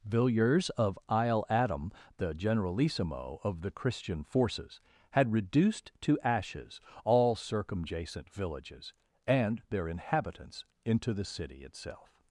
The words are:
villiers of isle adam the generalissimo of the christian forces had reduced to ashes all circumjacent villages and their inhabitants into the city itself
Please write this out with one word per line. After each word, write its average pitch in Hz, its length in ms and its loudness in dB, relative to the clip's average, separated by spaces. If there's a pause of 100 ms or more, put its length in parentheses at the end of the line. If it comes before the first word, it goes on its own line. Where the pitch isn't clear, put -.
villiers 117 680 4
of 101 260 2 (100)
isle 113 420 2
adam 107 420 2 (260)
the 85 160 -2
generalissimo 90 1080 -2
of 92 180 -2
the 95 100 -4
christian - 520 -4
forces - 560 -2 (320)
had 131 200 4
reduced 139 600 2 (100)
to 151 220 2
ashes 110 580 -2 (240)
all 120 300 6
circumjacent 87 920 -6
villages 73 640 -8 (340)
and 117 420 0
their 92 180 -2
inhabitants - 800 -4 (200)
into 113 280 0
the 98 120 -4
city 69 380 -10
itself - 540 -14 (140)